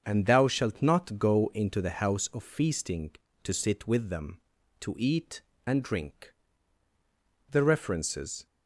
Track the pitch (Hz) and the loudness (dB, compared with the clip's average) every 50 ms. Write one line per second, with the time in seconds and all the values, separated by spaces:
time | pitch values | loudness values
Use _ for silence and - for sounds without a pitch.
0 | _ - 104 104 95 104 120 131 135 131 - - 131 110 - - 135 147 170 180 | _ 0 0 0 4 6 6 6 6 4 2 0 0 -2 0 0 2 4 4 2
1 | 175 - 107 101 - 107 107 107 107 - - 107 107 95 - 104 90 87 85 - | 0 -4 -4 0 2 4 4 4 2 0 -2 -2 -2 -2 -2 -2 -2 -2 -2 -2
2 | 104 101 101 101 - - - 117 - - - - 147 160 143 - - - 90 82 | -2 0 0 -2 -4 -6 -8 -12 -12 -10 -2 0 0 0 0 -2 -4 -4 -6 -6
3 | 78 76 _ - _ _ _ _ _ - 95 - - 110 101 - - 110 117 120 | -6 -10 _ -18 _ _ _ _ _ -6 -4 -2 0 -2 -2 -2 -2 -2 -2 0
4 | 113 95 87 80 76 78 90 _ _ _ _ _ _ _ _ _ - 104 - - | 0 -4 -6 -6 -8 -10 -12 _ _ _ _ _ _ _ _ _ -8 -8 -4 0
5 | 117 135 160 165 - _ - - _ _ _ _ _ 120 131 139 123 - 113 90 | 0 0 0 0 -2 _ -18 -18 _ _ _ _ _ -2 -2 -2 0 -2 -4 -4
6 | 76 73 _ _ - - _ _ _ _ _ _ _ _ _ _ _ _ _ _ | -4 -8 _ _ -20 -20 _ _ _ _ _ _ _ _ _ _ _ _ _ _
7 | _ _ _ _ _ _ _ _ _ _ - 147 143 151 156 151 - - 95 82 | _ _ _ _ _ _ _ _ _ _ 2 4 4 4 2 2 0 -4 -2 -2
8 | 76 - - 71 71 - - - - _ _ _ _ | -2 -4 -6 -8 -8 -10 -12 -14 -16 _ _ _ _